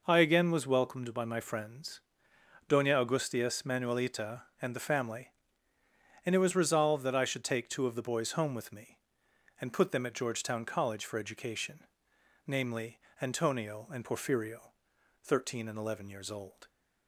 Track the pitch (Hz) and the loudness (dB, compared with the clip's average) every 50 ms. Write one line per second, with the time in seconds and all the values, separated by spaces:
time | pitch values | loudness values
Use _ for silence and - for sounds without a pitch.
0 | _ - 170 170 165 151 165 170 175 170 165 160 127 135 131 127 127 127 - 131 | _ 6 8 8 8 8 8 6 6 4 2 0 2 4 4 4 4 2 -4 -8
1 | 123 120 113 120 117 113 117 117 - - - 110 107 107 117 135 165 - - - | -8 -6 -4 -4 -4 -2 -4 -6 -4 -4 -6 -6 -6 -8 -14 -14 -14 -14 -14 -14
2 | _ _ _ _ _ _ _ _ _ _ - - _ _ 143 143 139 139 143 135 | _ _ _ _ _ _ _ _ _ _ -20 -20 _ _ 4 4 6 6 4 4
3 | 123 120 127 131 - - - 123 120 123 - - - 139 127 127 127 120 120 123 | 4 2 2 0 0 0 0 0 0 0 -2 -4 -4 -2 -2 -2 0 0 0 0
4 | 123 123 - - 110 107 117 123 - _ _ _ - 123 117 123 - - 151 143 | -2 -2 -4 -6 -6 -6 -8 -14 -16 _ _ _ -8 -6 -6 -8 -2 0 0 0
5 | 123 113 110 120 127 - _ _ _ _ _ _ _ _ _ _ _ _ _ _ | 0 -4 -8 -10 -12 -18 _ _ _ _ _ _ _ _ _ _ _ _ _ _
6 | _ _ - - _ 180 185 190 185 180 180 185 165 143 165 156 151 151 151 139 | _ _ -20 -6 _ 2 4 6 4 4 4 4 4 6 6 6 6 6 4 2
7 | 127 131 127 135 131 - - 127 - - 139 120 117 - - - 131 123 113 120 | 2 2 2 2 2 2 0 -6 -2 0 0 0 0 -4 -2 0 0 0 0 -2
8 | 110 123 117 113 113 - - 165 160 147 127 113 - - - 101 113 - - _ | -2 -2 -2 0 -2 -2 0 0 0 0 -2 -6 -8 -10 -16 -18 -18 -20 -20 _
9 | _ _ _ _ _ _ _ _ _ _ _ _ 143 127 - - 185 - - 131 | _ _ _ _ _ _ _ _ _ _ _ _ -8 -6 2 2 2 2 2 -2
10 | 123 123 113 - 127 117 113 - - - 127 113 113 - - 170 151 120 107 104 | -2 -4 -4 -2 -2 -2 -2 -2 -2 -2 -4 -4 -4 -4 -2 0 0 0 -2 -4
11 | - - - 110 104 101 110 - - 120 110 - - - 151 - - _ _ _ | -8 -6 -6 -6 -6 -6 -10 -8 -8 -8 -6 -6 -8 -8 -10 -18 -20 _ _ _
12 | _ _ _ _ _ _ _ _ _ - 139 135 131 120 117 113 113 117 - _ | _ _ _ _ _ _ _ _ _ -4 -2 -2 -2 -2 -4 -6 -8 -8 -12 _
13 | _ - _ - 143 131 127 - 165 151 135 123 107 104 104 107 107 - 156 123 | _ -20 _ -6 -6 -4 -2 0 0 0 0 0 -4 -6 -8 -12 -12 -10 -10 -10
14 | 113 - 123 - - - 139 120 107 110 113 - - - _ _ _ _ _ _ | -6 -6 -6 -4 0 0 0 0 0 -4 -10 -14 -18 -20 _ _ _ _ _ _
15 | _ _ _ _ _ - 147 127 - - - 120 113 110 107 110 107 110 107 98 | _ _ _ _ _ 0 0 0 0 -4 -8 -8 -8 -6 -6 -6 -4 -4 -4 -6
16 | 98 101 98 98 95 95 104 104 98 95 - _ - _ _ _ _ _ _ _ | -8 -14 -14 -12 -10 -10 -8 -10 -10 -14 -18 _ -20 _ _ _ _ _ _ _
17 | _ | _